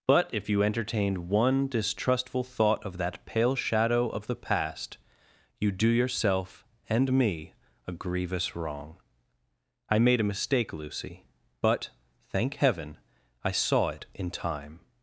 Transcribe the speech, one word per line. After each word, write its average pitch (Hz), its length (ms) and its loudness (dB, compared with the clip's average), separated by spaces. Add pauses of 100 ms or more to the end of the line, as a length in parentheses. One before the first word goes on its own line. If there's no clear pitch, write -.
But 151 260 4
if 107 160 -4
you 101 140 4
entertained 104 640 0
one 131 380 2
distrustful 127 760 -2
thought - 420 2
of 90 120 -6
that 87 280 -4
pale 120 300 0
shadow 117 540 0
of - 180 -6
the 120 80 -2
past, - 640 -4 (640)
you 104 120 0
do 98 160 2
yourself 113 800 0 (240)
and 127 240 2
me 98 420 0 (340)
a 92 60 -6
grievous 90 600 -2
wrong. 78 420 -6 (920)
I 107 100 4
made 123 220 4
a - 20 2
mistake, 104 500 -2
Lucy; 78 540 -10 (340)
but, 113 300 0 (300)
thank 113 340 -2
Heaven, 85 440 0 (440)
I 98 80 0
saw 101 380 2
it 76 260 -8
in 90 160 -4
time." 78 500 -6 (220)